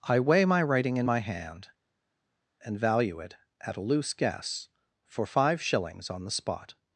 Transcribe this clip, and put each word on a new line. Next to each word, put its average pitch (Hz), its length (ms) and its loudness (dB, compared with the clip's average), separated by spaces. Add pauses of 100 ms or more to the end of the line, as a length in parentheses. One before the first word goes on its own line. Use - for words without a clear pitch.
I 123 160 4
weigh 156 260 6
my 180 180 4
writing 127 340 2
in 123 100 2
my 120 140 2
hand, 87 500 -8 (960)
and 107 140 -4
value 110 400 2
it, 87 160 -14 (260)
at 92 160 -8
a 92 40 -6
loose 139 320 0
guess, - 540 -4 (360)
for - 240 -6
five 147 340 2
shillings 90 480 -4
on 92 160 -8
the 104 60 -8
spot. - 420 -6 (220)